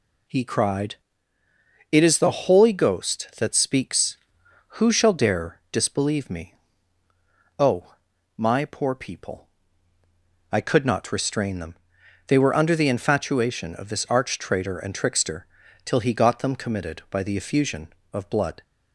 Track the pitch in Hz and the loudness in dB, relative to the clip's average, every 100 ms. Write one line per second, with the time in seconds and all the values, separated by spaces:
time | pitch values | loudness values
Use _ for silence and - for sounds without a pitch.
0 | _ _ _ 135 120 - 104 98 104 - | _ _ _ -6 -2 0 0 0 -6 -8
1 | _ _ _ _ _ _ _ _ _ 151 | _ _ _ _ _ _ _ _ _ 4
2 | 165 - 175 - - 185 226 185 123 90 | 4 4 0 0 4 6 6 4 0 0
3 | - - - - 110 - - 135 127 - | -6 -8 -10 -6 -2 0 0 -2 0 -2
4 | - - _ _ _ _ _ - 233 214 | -2 -6 _ _ _ _ _ 0 2 4
5 | 226 170 113 90 82 - _ 117 - - | 4 4 2 2 -4 -12 _ -4 -2 0
6 | 143 151 - 85 87 _ _ _ _ _ | 0 -2 -4 -10 -10 _ _ _ _ _
7 | _ _ _ _ _ - 139 90 - _ | _ _ _ _ _ 2 2 2 -6 _
8 | _ _ _ - 113 127 147 - 139 127 | _ _ _ -4 0 0 -4 -6 -6 -6
9 | - 82 - - _ _ _ _ _ _ | -12 -14 -14 -16 _ _ _ _ _ _
10 | _ _ _ _ _ 107 - 160 135 92 | _ _ _ _ _ -4 2 0 2 -4
11 | - 104 - - 98 90 82 - _ _ | -4 -6 -4 -4 -4 -6 -10 -14 _ _
12 | - _ - 135 135 151 156 160 147 120 | -20 _ 2 4 4 2 0 2 2 2
13 | - 143 - 135 117 - 82 85 101 104 | 2 0 0 -2 -2 -4 -10 -10 -8 -8
14 | - 120 131 - - 92 95 87 98 95 | 0 0 0 -8 -2 -2 -2 -6 -8 -4
15 | 127 - - 90 - _ - _ - 131 | -2 -2 -4 -6 -14 _ -20 _ -2 0
16 | 123 107 117 120 135 135 123 107 82 80 | 0 4 2 2 -4 -4 -4 -4 -6 -10
17 | - 98 98 101 - 147 143 76 78 _ | -6 -6 -2 -6 -2 -2 -2 -6 -14 _
18 | _ 104 - 113 87 - _ _ _ | _ -10 -4 -2 -2 -6 _ _ _